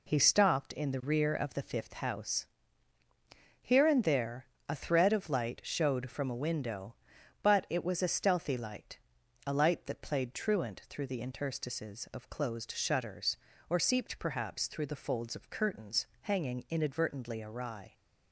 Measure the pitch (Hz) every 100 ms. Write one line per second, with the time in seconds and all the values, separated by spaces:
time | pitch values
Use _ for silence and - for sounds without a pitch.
0 | - 151 - - 196 139 - - 147 131
1 | 127 151 151 151 143 - - 117 - -
2 | 131 107 107 - - _ _ _ _ _
3 | _ _ _ - - _ - 254 311 277
4 | 170 135 117 123 - _ - 143 - 170
5 | 190 214 - 135 117 - - - 151 127
6 | 123 - 135 120 151 165 120 101 98 -
7 | _ - - _ 208 202 - 170 170 180
8 | 180 - 202 180 - 123 110 104 _ -
9 | _ _ _ _ - 139 156 180 - -
10 | - 139 123 - - 208 120 92 - -
11 | 135 123 123 - 143 - - - 107 101
12 | - 123 - - 135 117 - - - 143
13 | 117 92 - - - - - 175 - 254
14 | - - 160 127 107 - - - 147 139
15 | - 120 117 98 - - 214 - 107 -
16 | - _ - 196 139 127 - 160 151 135
17 | 165 139 120 113 107 117 123 107 95 _
18 | _ _ _